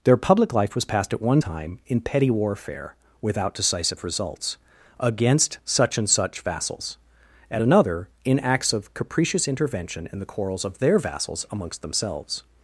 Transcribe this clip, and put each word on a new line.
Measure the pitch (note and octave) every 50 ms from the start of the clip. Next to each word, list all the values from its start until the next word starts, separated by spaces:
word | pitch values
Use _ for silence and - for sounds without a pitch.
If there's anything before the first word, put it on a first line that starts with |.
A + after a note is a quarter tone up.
| _
Their | B2+ B2+
public | - - - F#3+ G#3+ A#3 -
life | B2+ A2 G2+ G2+ -
was | B2 -
passed | - A2 G#2 F#2+ - -
at | -
one | G#2+ A#2 C3+ D3+
time | C#3+ F2+ D#2+ D#2+ D#2 E2 F2+ - _ -
in | B2+ A#2
petty | A#2 - - C#3 C#3 C3
warfare, | A2+ G#2+ G#2 G#2 G2+ - - - D2 C#2 C#2+ - - _ _ _ _ _
without | - G#2+ G2 A2 F#2+ G2 _
decisive | - A2 - - F2 E2+ - F2+ - -
results, | F2 - - G2+ E2+ - - - - - _ _ _ _ _ - - _ -
against | B2+ A#2+ A2+ G#2 A#2 A#2+ C3+ D3+ - - - - _
such | - - - B2+ - -
and | A#2+ G#2+
such | G2+ - - F#2+ F#2 - -
vassals; | - G#2 - - - - - - - - - _ _ _ _ _ _ _ _ _ - _
at | - A2+
another | A2+ A#2+ E3 G#3 E3+ G2+ E2+ E2+ F2+ _ _ _ _
in | B2+ C3 C#3+
acts | - B2+ C3 C3 - -
of | - G#2+ G2+ -
capricious | _ - A#2+ _ - - E3+ - - F#3+ -
intervention | C#3+ C3 B2+ D3+ C3+ - F#2 F2 - - - E2+ -
in | - G2
the | G2
quarrels | - - - G2+ F#2+ F#2+ F#2 -
of | G2 F2+ -
their | C3 C#3+ G3+ G3
vassals | - F2 D2 D2 - - D#2 - - _
amongst | - G#2 F2 E2 - -
themselves. | - D#2 - - - G2+ D#2+ C#2+ C#2+ - - - - _ _ _